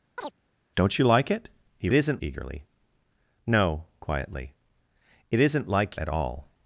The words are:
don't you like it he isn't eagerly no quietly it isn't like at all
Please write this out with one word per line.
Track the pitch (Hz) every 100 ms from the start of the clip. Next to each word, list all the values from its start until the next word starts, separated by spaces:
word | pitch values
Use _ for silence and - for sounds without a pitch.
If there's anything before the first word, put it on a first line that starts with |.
| _ - 359 _ _ _ _
don't | - 98 -
you |
like | 127 117 139
it | 208 - _ _ _
he | 92
isn't | 135 147 139
eagerly | 76 67 64 69 - _ _ _ _ _ _ _
no | - 113 92 78 - _
quietly | - 73 - 69 65 _ _ _ _ _ _ _ _
it | 117
isn't | 143 147 104
like | 98 104 -
at | 78
all | 78 65 62 - _